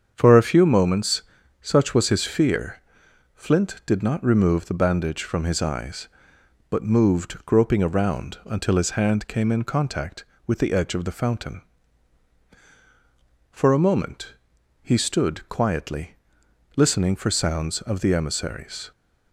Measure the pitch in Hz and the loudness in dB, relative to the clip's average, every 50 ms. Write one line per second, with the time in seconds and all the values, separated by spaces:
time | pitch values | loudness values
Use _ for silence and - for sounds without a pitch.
0 | _ _ _ - - 120 120 117 113 - - 170 185 170 123 98 92 87 92 101 | _ _ _ 4 6 8 8 8 6 6 4 4 4 6 4 4 4 2 0 -2
1 | 107 - - - - _ _ _ _ _ _ _ - - - 143 135 - - 123 | -2 -4 -6 -6 -8 _ _ _ _ _ _ _ -8 0 0 2 2 2 0 0
2 | - - 107 92 - - - - 160 127 82 - 60 - - - _ _ _ _ | 2 2 -2 -2 -2 -6 -2 0 0 0 0 -2 -4 -10 -16 -20 _ _ _ _
3 | _ _ _ _ _ _ _ _ - - 151 175 202 190 - - _ - 110 95 | _ _ _ _ _ _ _ _ -2 0 0 0 2 -4 -8 -16 _ -2 -2 0
4 | 107 107 143 175 - 123 117 107 98 85 85 85 - - 90 85 92 90 90 87 | 0 -2 -2 -2 0 2 4 4 4 4 2 0 -2 -6 -2 0 0 0 0 0
5 | 82 80 78 - - - - 87 80 85 82 - 90 78 69 60 57 71 - - | -2 -4 -6 -8 -8 -6 -4 -2 -2 -2 -2 -2 -2 -4 -4 -6 -10 -12 -14 -14
6 | - - _ _ _ _ _ _ _ _ _ _ _ _ - - - 107 110 117 | -16 -18 _ _ _ _ _ _ _ _ _ _ _ _ -6 -4 0 2 2 4
7 | 113 101 90 87 87 - - - _ - 110 110 113 - 120 104 92 82 85 98 | 4 4 2 0 -2 -8 -16 -18 _ 2 4 4 4 4 2 0 2 0 0 0
8 | 101 101 76 62 62 65 - - _ - 113 101 - - 95 87 87 - - 117 | 0 0 -2 -6 -8 -12 -16 -16 _ -8 -8 -4 0 2 2 2 2 0 -2 0
9 | 104 104 107 107 - - - 117 110 110 113 117 117 - - 147 147 131 - - | 0 0 0 -2 -4 -4 -4 -2 -2 0 0 -2 -4 -4 -2 -2 -4 -2 -4 -8
10 | 69 87 - - - _ _ _ _ - 117 - - - - 95 85 - - 90 | -8 -8 -12 -18 -20 _ _ _ _ -4 -2 0 0 0 0 0 0 -2 -4 -4
11 | 90 92 - - 123 120 117 110 - - - 90 _ _ _ _ _ _ _ _ | -4 -6 -6 -4 -4 -4 -4 -4 -8 -12 -14 -14 _ _ _ _ _ _ _ _
12 | _ _ _ _ _ _ _ _ _ _ _ _ _ _ _ _ _ _ _ _ | _ _ _ _ _ _ _ _ _ _ _ _ _ _ _ _ _ _ _ _
13 | _ _ _ _ _ _ _ _ _ _ _ - - 135 135 143 170 190 190 110 | _ _ _ _ _ _ _ _ _ _ _ 0 2 2 4 4 2 2 2 0
14 | 82 80 - - - - - _ _ _ _ _ _ _ _ _ _ - 127 113 | -2 -6 -10 -16 -18 -18 -18 _ _ _ _ _ _ _ _ _ _ 0 0 0
15 | - - - 175 131 82 - - - _ - - 117 110 87 73 - - 76 71 | 0 -2 -2 0 0 0 -2 -6 -14 _ -4 -2 -2 0 -2 -4 -6 -8 -10 -10
16 | 85 - _ _ _ _ _ _ _ _ _ _ _ _ _ - 147 147 - 104 | -10 -12 _ _ _ _ _ _ _ _ _ _ _ _ _ 2 2 2 2 0
17 | 92 92 98 - - 110 - - - 85 80 80 80 78 - - - - 107 92 | 0 0 -2 -2 -2 -2 -2 0 -2 -2 -2 -2 -4 -6 -8 -8 -6 -6 -6 -2
18 | - 98 90 85 78 73 - - - - 55 - - - - - - - _ _ | 0 0 0 0 -2 -4 -6 -6 -6 -8 -10 -12 -16 -16 -16 -16 -16 -18 _ _
19 | _ _ _ _ _ _ | _ _ _ _ _ _